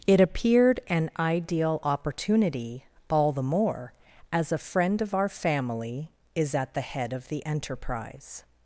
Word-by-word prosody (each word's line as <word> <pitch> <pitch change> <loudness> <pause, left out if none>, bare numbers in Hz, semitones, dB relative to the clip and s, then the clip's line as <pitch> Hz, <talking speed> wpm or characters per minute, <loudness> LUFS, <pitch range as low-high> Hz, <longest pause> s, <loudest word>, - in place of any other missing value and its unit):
It 195 -1 +8
appeared 240 +6 +5
an 165 -3 0
ideal 165 -1 0
opportunity, 145 - 0 0.2
all 150 -1 +4
the 135 -2 -4
more 135 - -1 0.4
as 165 -2 0
a 160 - +2
friend 185 +6 0
of 215 -2 -3
our 195 +1 +2
family 130 -4 -3 0.2
is 155 -3 0
at 135 -2 -2
the 140 - -2
head 125 -1 -5
of 130 0 -8
the 150 -2 -6
enterprise. 130 -6 -7
155 Hz, 145 wpm, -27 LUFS, 135-180 Hz, 0.4 s, It